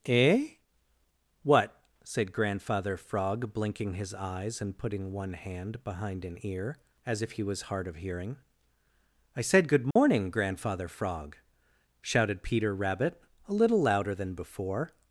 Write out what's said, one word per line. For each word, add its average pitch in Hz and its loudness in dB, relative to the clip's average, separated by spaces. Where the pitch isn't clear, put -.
"Eh? 151 4
What?" 131 4
said 101 -2
Grandfather 101 -2
Frog, 107 -4
blinking 104 -4
his 95 -6
eyes 95 -6
and 101 -6
putting 98 -6
one 98 -6
hand 95 -10
behind 95 -6
an 87 -10
ear, 101 -6
as 110 -4
if 110 -6
he 110 -6
was 98 -4
hard 95 -4
of 82 -12
hearing. 92 -6
"I 127 -6
said 180 4
good 131 2
morning, 151 4
Grandfather 95 -2
Frog!" 82 -6
shouted 104 0
Peter 107 2
Rabbit, 98 0
a 202 0
little 226 4
louder 101 4
than 92 -4
before. 95 -4